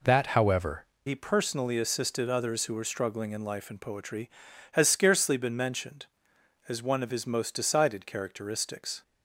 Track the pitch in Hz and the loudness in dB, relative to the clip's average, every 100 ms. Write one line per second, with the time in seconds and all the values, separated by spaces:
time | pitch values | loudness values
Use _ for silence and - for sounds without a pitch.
0 | - 131 - 120 104 92 85 73 _ _ | 6 4 6 4 6 4 2 -8 _ _
1 | 139 135 - 208 - 147 123 117 113 - | -8 -8 0 0 2 -2 0 0 0 -2
2 | 127 - 120 123 120 113 - 110 113 - | -2 -2 -2 0 -2 -4 -4 -4 -6 -2
3 | 120 110 107 107 104 101 - 104 - 101 | -2 -2 -6 -6 -6 -6 -8 -12 -10 -10
4 | - 107 120 - - - - - 151 - | -8 -10 -10 -16 -20 -20 -2 2 4 6
5 | 190 180 - 135 123 120 127 123 127 143 | 6 6 2 2 0 -2 -2 -4 -10 -16
6 | - _ _ _ _ _ - 117 120 135 | -20 _ _ _ _ _ -8 -6 -2 -2
7 | 120 123 123 117 113 - - 151 151 101 | 0 -4 -2 -2 -2 -2 2 4 2 0
8 | - 107 95 - 101 110 - - - - | -8 -6 -6 -8 -6 -6 -6 -8 -10 -10
9 | _ _ | _ _